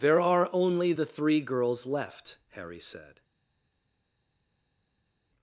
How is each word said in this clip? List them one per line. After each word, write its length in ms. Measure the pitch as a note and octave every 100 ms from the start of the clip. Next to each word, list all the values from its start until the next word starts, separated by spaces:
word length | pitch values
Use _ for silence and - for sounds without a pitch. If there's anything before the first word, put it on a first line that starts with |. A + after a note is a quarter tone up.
"There 180 | C#3+ E3+
are 300 | F3 F3 F3+
only 420 | F3+ F3+ F3 F3
the 140 | D#3+
three 360 | D3+ - D3+ D3+
girls 440 | C3 B2+ A#2+ B2
left," 520 | B2+ C#3+ G#2 - - - _
Harry 280 | - F2 E2+
said. 400 | - E2 D2+ - _ _ _ _ _ _ _ _ _ _ _ _ _ _ _ _ _ _ _ _ _ _